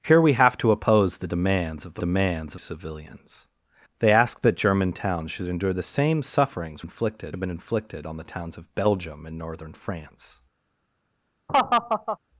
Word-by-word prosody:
Here 160 +1 +7
we 160 -3 +6
have 125 0 +5
to 115 - +3
oppose 105 -2 +3
the 90 - -8
demands 85 -3 -1
of - - -15
the - - -10
demands 90 -3 -1
civilians. 75 -1 -11 0.5
They 110 - +5
ask 115 +3 +5
that 115 - +4
German 95 -3 +2
towns 85 -4 -4
should 90 - -6
endure 90 +2 -2
the 90 -1 -4
same 150 +6 +1
sufferings 90 - -1
inflicted 105 +3 -6
have 90 - -9
been 95 -1 -4
inflicted 100 -2 -6
on 80 0 -9
the 80 - -12
towns 85 -2 -10
of 85 - -19
Belgium 90 -7 -1
and 80 0 -12
Northern 80 -1 -11
France. 80 -8 -11
90 Hz, 160 wpm, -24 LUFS, 80-110 Hz, 0.5 s, Here